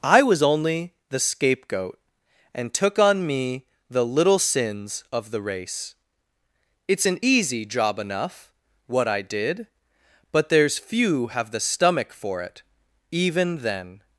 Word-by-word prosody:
I - - +8
was 195 - +3
only 160 +4 +1
the 130 - -3
'scapegoat, 130 -9 0 0.6
and 120 -1 -7
took 200 +1 +1
on 200 -4 +5
me 130 -2 -4 0.2
the 125 -1 0
little 165 +11 +4
sins 105 - -1
of 110 -2 -5
the - - -4
race. 95 -3 -7 0.9
It's 195 +1 +3
an 185 -2 +1
easy 215 - +3
job 105 0 -1
enough, 100 -2 -7 0.4
what 125 0 0
I 100 -2 0
did, 105 - -4 0.6
but 155 0 +2
there's 150 -3 +5
few 175 - 0
have 115 -1 -5
the 110 - -4
stomach 175 - +2
for 95 -4 -7
it, 90 - -14 0.5
even 175 0 0
then. 95 -4 -6
130 Hz, 140 wpm, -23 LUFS, 110-175 Hz, 0.9 s, I